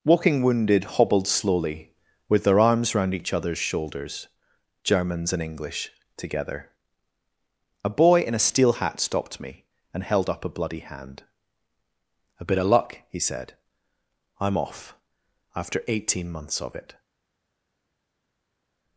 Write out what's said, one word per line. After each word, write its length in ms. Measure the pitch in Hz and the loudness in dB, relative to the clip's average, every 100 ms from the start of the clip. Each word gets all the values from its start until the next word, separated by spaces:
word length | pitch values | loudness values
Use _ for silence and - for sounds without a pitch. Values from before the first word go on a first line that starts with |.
Walking 380 | 143 170 175 143 | 6 4 6 4
wounded 420 | 127 120 107 101 | 2 2 4 2
hobbled 440 | - - 110 101 95 | 2 2 4 4 2
slowly 640 | - 101 90 80 78 - _ _ _ _ | -2 0 0 0 -6 -14 _ _ _ _
with 160 | 107 | 2
their 160 | 101 98 | 4 6
arms 360 | 117 117 117 | 6 4 0
round 180 | 107 95 | 0 -2
each 200 | 92 85 | -4 -4
other's 260 | 90 87 82 | -2 -2 -4
shoulders, 720 | - 87 78 71 71 - - _ _ _ _ _ | -4 -4 -4 -8 -10 -12 -16 _ _ _ _ _
Germans 480 | - 95 90 85 85 | 0 0 2 -2 -2
and 120 | 87 | -4
English 480 | 80 78 76 - - _ _ - | -4 -8 -8 -8 -10 _ _ -14
together. 540 | 80 76 71 73 - _ _ _ _ _ _ _ _ _ _ _ | -6 -6 -6 -8 -12 _ _ _ _ _ _ _ _ _ _ _
A 60 | 104 | -6
boy 320 | 107 170 175 | 4 6 6
in 120 | 101 | 2
a 60 | 113 | 0
steel 340 | - - 123 | 0 4 4
hat 260 | 113 87 - | 4 -4 -4
stopped 400 | - 90 - - | -4 -4 -4 -12
me 260 | 67 69 _ _ _ | -14 -14 _ _ _
and 100 | 92 | -10
held 240 | 95 101 90 | -2 0 0
up 160 | 85 | -4
a 60 | 87 | -8
bloody 300 | - 82 80 | -6 -6 -6
hand. 420 | - 69 67 67 _ _ _ _ _ _ _ _ _ _ _ _ | -12 -14 -14 -18 _ _ _ _ _ _ _ _ _ _ _ _
"A 60 | |
bit 120 | 87 95 | -2 0
of 80 | |
luck!" 320 | 92 113 - - _ | 4 4 2 -18 _
he 100 | 87 | -6
said. 340 | - 64 65 _ _ _ _ _ _ _ _ _ | -4 -6 -10 _ _ _ _ _ _ _ _ _
"I'm 180 | 101 95 | 0 0
off, 380 | 71 - - - _ _ _ _ _ | -2 -10 -18 -20 _ _ _ _ _
after 280 | 90 85 - - | -10 -4 -4 -2
eighteen 440 | 110 - 92 87 | -4 -2 -4 -6
months 320 | 82 76 - | -8 -8 -8
of 120 | 62 | -8
it." 200 | - - - _ _ _ _ _ _ _ _ _ _ _ _ _ _ _ _ _ _ _ | -12 -16 -20 _ _ _ _ _ _ _ _ _ _ _ _ _ _ _ _ _ _ _